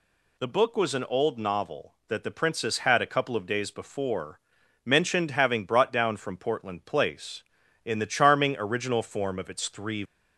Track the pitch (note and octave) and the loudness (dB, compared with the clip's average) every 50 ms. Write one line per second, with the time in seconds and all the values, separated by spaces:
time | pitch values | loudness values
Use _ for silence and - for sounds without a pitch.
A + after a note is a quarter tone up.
0 | _ _ _ _ _ _ _ _ B2+ B2+ B2 F#3 A3 A3+ - A3+ F#3 C#3 B2+ B2+ | _ _ _ _ _ _ _ _ -8 -2 2 2 2 2 4 0 0 0 0 -4
1 | B2+ - B2 B2+ C#3+ D#3 C3+ A#2 G#2+ G2+ G2+ G#2 G2 E2 D2+ C#2 - - _ _ | -2 0 2 2 2 2 0 0 0 0 0 0 -2 -4 -8 -14 -14 -18 _ _
2 | _ _ A2+ G#2 - G#2+ - - D#3+ D#3+ - - - A2+ - - - C3+ A#2+ A2+ | _ _ -6 -4 -4 -8 -4 0 -2 0 0 -2 -4 -4 -4 0 4 4 4 4
3 | G2+ - - C3+ B2 - A#2+ A2 F#2 F2+ G#2 G#2 G2+ G2 _ - A2 - - C#3 | 2 0 -2 -2 -2 0 -4 -6 -4 -2 -4 -4 -4 -6 _ -14 -16 -12 -8 -6
4 | C#3 C3 A2 F2+ D2+ D2+ F2+ _ _ _ _ _ _ _ _ _ _ A#2+ C3+ D#3 | -4 -2 -2 -4 -4 -8 -14 _ _ _ _ _ _ _ _ _ _ 2 2 2
5 | F3+ - - F3+ E3+ D3+ B2+ C#3 C3+ B2 A#2+ A2 G2 - A2 A#2+ C3+ - - A#2+ | 4 2 0 -2 -2 0 2 2 2 2 2 -2 -2 2 4 4 4 4 2 0
6 | A#2 A2+ G#2+ F#2+ - G#2 F#2 F2 - A#2 A2 G2 - G2+ F2+ E2 _ - - D3 | 0 0 -2 -4 -8 -10 -10 -6 -4 -4 -4 -4 -6 -10 -12 -12 _ -2 0 0
7 | B2 E2+ C#2+ - - - - - _ _ _ _ _ _ _ _ _ A#2 A2+ G#2+ | 0 0 -2 -8 -14 -14 -14 -16 _ _ _ _ _ _ _ _ _ -4 -2 -2
8 | G#2+ G#2+ - - D3 C#3+ D3 C#3+ C#3+ C#3 C#3 - G#2+ G2+ A#2 B2 A#2+ B2+ A#2+ A2+ | -2 -4 2 6 6 6 8 6 2 0 0 -2 -2 -2 -2 -2 -2 0 0 -2
9 | G#2+ - - G#2+ G2 G2 F#2 F#2 F2+ F#2 F#2 - - - - - G2+ A2 A2 G#2 | -2 -2 -4 -4 -4 -2 -4 -6 -8 -8 -8 -8 -8 -8 -8 -8 -8 -6 -6 -6
10 | G2 _ _ _ _ _ _ | -8 _ _ _ _ _ _